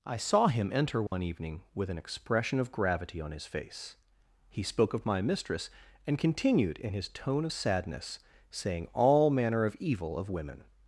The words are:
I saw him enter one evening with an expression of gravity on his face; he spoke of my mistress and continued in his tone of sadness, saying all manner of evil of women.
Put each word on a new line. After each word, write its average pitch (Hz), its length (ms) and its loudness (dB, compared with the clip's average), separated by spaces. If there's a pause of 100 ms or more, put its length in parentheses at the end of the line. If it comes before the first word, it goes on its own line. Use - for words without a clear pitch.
I 120 120 -6
saw 208 300 4
him 113 260 2
enter 135 300 0
one 92 180 -2
evening 82 400 -6 (140)
with 95 160 -2
an 82 80 -4
expression - 600 0
of 120 120 -2
gravity 87 500 0
on 76 80 -8
his 76 160 -10
face; - 520 -10 (520)
he 104 140 -6
spoke - 320 2
of 113 100 -6
my 98 160 0
mistress 123 480 -2 (380)
and 147 100 0
continued 165 640 2
in 107 120 -4
his 98 180 -4
tone 143 360 -2
of 160 80 -6
sadness, - 680 -2 (280)
saying 87 440 -4
all 147 360 6
manner 117 360 2
of 107 160 0
evil 87 360 -2
of 95 120 -4
women. 73 340 -6 (240)